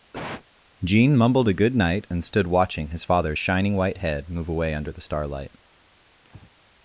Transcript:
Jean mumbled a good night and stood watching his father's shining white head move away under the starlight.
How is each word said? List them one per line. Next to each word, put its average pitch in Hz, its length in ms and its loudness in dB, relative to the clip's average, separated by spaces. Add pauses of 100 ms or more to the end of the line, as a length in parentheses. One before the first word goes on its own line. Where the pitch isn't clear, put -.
(840)
Jean 113 320 4
mumbled 123 320 4
a 98 60 4
good 107 220 2
night 95 340 2
and 87 160 -4
stood 98 220 0
watching 87 420 0
his 85 160 -8
father's 80 360 0
shining 98 400 0
white 95 220 -2
head 76 320 -4
move 85 200 -6
away 80 260 -2
under 76 160 -6
the 73 100 -16
starlight. 73 520 -8 (1300)